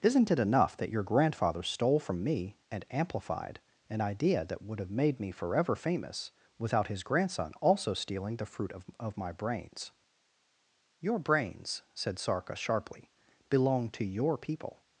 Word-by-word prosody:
"Isn't 230 +2 +6
it - - +5
enough 110 -2 +5
that - - -3
your 110 -2 -1
grandfather 100 - +3
stole 125 - +3
from 95 - -4
me, 95 +3 -1
and - - -6
amplified, - - -3 0.3
an 110 +1 -3
idea 100 -1 +2
that - - -7
would 110 +3 -8
have 95 -2 -5
made 135 +6 +2
me 100 -2 -4
forever 90 -1 +1
famous, - - -3 0.3
without 110 -2 +1
his 100 -3 -5
grandson 180 - +1
also 190 +1 +5
stealing 100 +3 -4
the 105 - -5
fruit 100 -2 -6
of 95 - -12 0.2
of 110 -3 -6
my 95 -3 -5
brains?" 105 +5 -5 1.1
"Your 220 +6 +1
brains," 155 - +1
said - - -3
Sarka - - -2
sharply, - - -3 0.4
"belong 130 -4 +3
to 115 - -4
your 120 +9 0
people. 155 +3 -7
110 Hz, 160 wpm, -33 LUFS, 100-150 Hz, 1.1 s, Isn't